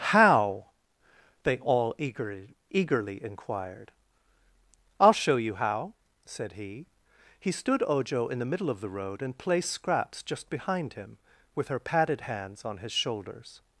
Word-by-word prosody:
"How?" 140 - +8 0.7
they 130 - +2
all 120 -2 +2
eagerly 105 -8 -7 0.2
eagerly 135 - 0
inquired. 100 -3 -8 1.1
"I'll 205 +3 +11
show - - +3
you 110 -3 -1
how," 95 - -2 0.3
said - - -8
he. 105 - -12 0.5
He 190 - -1
stood 265 +10 +1
Ojo 130 -4 0
in 125 - -5
the 120 +2 -3
middle 180 -5 -1
of 105 -5 -7
the 105 - -6
road 95 +1 -8
and 130 -1 -6
placed 175 0 0
Scraps - - -2
just - - -7
behind 180 - -3
him, - - -14 0.3
with - - -3
her - - -2
padded 160 -3 +1
hands 100 -4 -8
on 105 -3 -7
his 115 +2 -10
shoulders. 105 -4 -3
120 Hz, 150 wpm, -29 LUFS, 100-160 Hz, 1.1 s, I'll